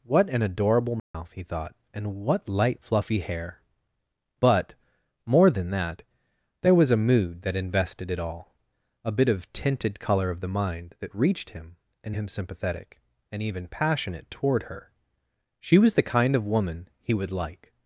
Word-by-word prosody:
What 160 +11 +3
an 120 -2 0
adorable 110 +4 +2
mouth, 85 -6 -11
he 95 - -10
thought, 85 -2 -7 0.2
and 105 -1 -6
what 115 - -1
light, 105 +5 +1
fluffy 110 0 0
hair! 85 0 -7 0.8
But, - - +4 0.5
more 170 +10 +7
than 90 - -4
that, 90 -3 -4 0.6
there 185 0 +7
was 160 -8 +6
a - - +6
mood 110 -7 +2
that 95 0 -3
invested 95 -1 -2
it 90 -1 -3
all, 85 0 -8 0.5
a 115 - -3
bit 130 +5 +3
of 95 -7 0
tinted 120 -7 -2
color 95 -2 +1
of 85 - -7
the 90 - -6
mind 90 -3 -4
that - - -10
reached 165 - +1
him 80 +1 -16 0.3
and 105 -1 -6
him 105 -1 -5
sympathetic 95 -1 -7 0.3
and 105 +1 -6
even 95 -4 -6
passionate 145 - -2
toward 135 -5 0
her. - - -14 0.7
She 170 - +6
was 220 +3 +7
the - - +4
kind 125 +2 +2
of 110 -6 0
woman 95 -5 -2
he 120 - 0
would 95 -3 -2
like. 90 -4 -7
100 Hz, 170 wpm, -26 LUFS, 90-120 Hz, 0.8 s, more